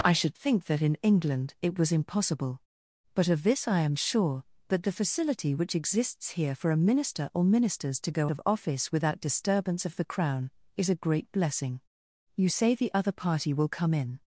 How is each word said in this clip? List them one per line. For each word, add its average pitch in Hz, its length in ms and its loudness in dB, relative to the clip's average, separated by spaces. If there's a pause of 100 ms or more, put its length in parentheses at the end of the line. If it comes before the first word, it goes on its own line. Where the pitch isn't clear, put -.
I 175 100 4
should 165 220 0
think 247 300 0
that 151 160 0
in 151 220 2
England 156 580 2
it 175 160 -2
was 165 140 2
impossible. 156 680 -2 (520)
But 180 140 2
of 160 160 2
this 233 240 2
I 185 140 2
am 147 140 2
sure, 147 480 0 (260)
that 180 140 0
the 202 80 0
facility 226 640 -2
which 165 220 -2
exists - 560 -2
here 147 240 -2
for 165 160 -2
a 156 60 2
minister 202 560 0
or 175 100 0
ministers 185 580 2
to 165 100 -6
go 151 200 0
of 143 160 -4
office 175 440 -2
without 156 300 0
disturbance 190 640 -2
of 165 120 -6
the 170 80 -2
Crown, 135 460 -2 (260)
is 185 120 0
a 190 60 2
great 156 380 -2
blessing. 143 480 -2 (560)
You 185 120 4
say 233 260 2
the 240 200 -2
other 196 180 0
party 160 400 -2
will 151 160 2
come 165 240 0
in." 127 280 -2 (180)